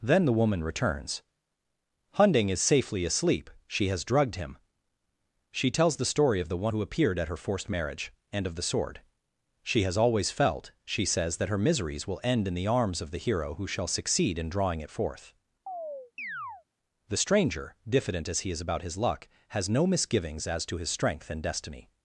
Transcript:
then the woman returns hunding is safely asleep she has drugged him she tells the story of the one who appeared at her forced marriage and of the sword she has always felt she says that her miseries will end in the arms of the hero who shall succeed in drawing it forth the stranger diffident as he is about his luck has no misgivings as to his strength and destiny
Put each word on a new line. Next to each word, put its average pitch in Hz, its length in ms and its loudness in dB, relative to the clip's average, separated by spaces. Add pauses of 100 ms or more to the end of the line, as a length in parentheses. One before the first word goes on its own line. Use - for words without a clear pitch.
then 165 240 4
the 127 80 6
woman 107 300 4
returns 80 580 -2 (920)
hunding 139 360 6
is 92 100 2
safely 113 460 4
asleep - 460 0 (160)
she 98 220 0
has 95 140 -2
drugged 127 300 2
him 73 240 -8 (920)
she - 180 0
tells 160 280 2
the 127 140 -2
story 127 280 4
of 85 100 -2
the 90 80 0
one 107 160 0
who 107 140 0
appeared 98 380 2
at 80 80 0
her 87 100 -4
forced - 320 -4
marriage 78 420 -4 (200)
and 98 160 -2
of 82 80 -6
the 85 80 -6
sword - 380 -4 (600)
she 107 220 2
has 92 140 0
always 110 340 2
felt 92 400 -2 (120)
she - 220 -2
says 85 320 0
that 95 120 -2
her 98 100 0
miseries 98 480 0
will 92 160 -6
end 117 240 2
in 87 80 -2
the 90 120 -2
arms 110 340 0
of 78 100 -8
the 78 120 -8
hero 80 300 -2
who 92 140 -6
shall 90 200 -4
succeed 95 520 0
in 80 100 -4
drawing 90 300 0
it 76 100 -10
forth - 440 -6 (1800)
the 104 80 -2
stranger 92 580 0 (140)
diffident 92 400 0
as 85 120 -4
he 95 100 -4
is 80 100 -4
about 85 220 -2
his 85 140 -8
luck 98 300 -2 (220)
has 98 180 -2
no 127 200 4
misgivings 85 580 0
as 82 220 -2
to 90 100 -4
his 82 140 -4
strength - 400 -2
and 80 100 -4
destiny 80 500 -6 (140)